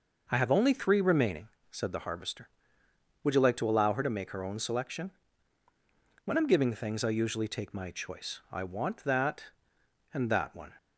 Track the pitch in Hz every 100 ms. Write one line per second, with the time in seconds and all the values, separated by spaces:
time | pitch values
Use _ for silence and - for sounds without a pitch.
0 | _ _ _ 120 120 156 262 262 - 202
1 | 185 160 113 80 110 _ _ - 104 87
2 | - 85 - - 117 _ _ _ _ _
3 | _ _ 147 135 127 123 113 110 104 104
4 | 139 104 95 98 95 104 - 120 131 -
5 | 185 _ _ _ _ _ _ _ _ _
6 | _ _ - 269 302 175 127 110 107 110
7 | 117 113 113 110 110 - 104 98 92 -
8 | - 80 - - _ 92 95 95 147 226
9 | 143 131 139 - - _ _ _ _ _
10 | _ 139 120 107 71 - 80 - _